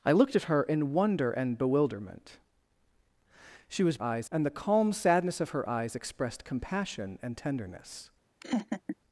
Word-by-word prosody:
I -, -, +5 dB
looked 265 Hz, -1 st, +6 dB
at 200 Hz, -, +3 dB
her 150 Hz, -4 st, +3 dB
in 150 Hz, -2 st, 0 dB
wonder 180 Hz, -, +3 dB
and 125 Hz, -2 st, -2 dB
bewilderment. 130 Hz, -7 st, -1 dB, 1.3 s
She 195 Hz, -, 0 dB
was 165 Hz, -3 st, +3 dB
eyes 115 Hz, -1 st, -3 dB
and 160 Hz, -1 st, +1 dB
the 145 Hz, -, +1 dB
calm 210 Hz, +9 st, +3 dB
sadness 180 Hz, -3 st, +3 dB
of 165 Hz, -, -2 dB
her 135 Hz, -4 st, -3 dB
eyes 115 Hz, -1 st, -2 dB
expressed 125 Hz, -1 st, -6 dB
compassion 130 Hz, -, -5 dB
and 120 Hz, -1 st, -7 dB
tenderness. 120 Hz, -, -8 dB
145 Hz, 145 wpm, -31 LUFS, 120-180 Hz, 1.3 s, looked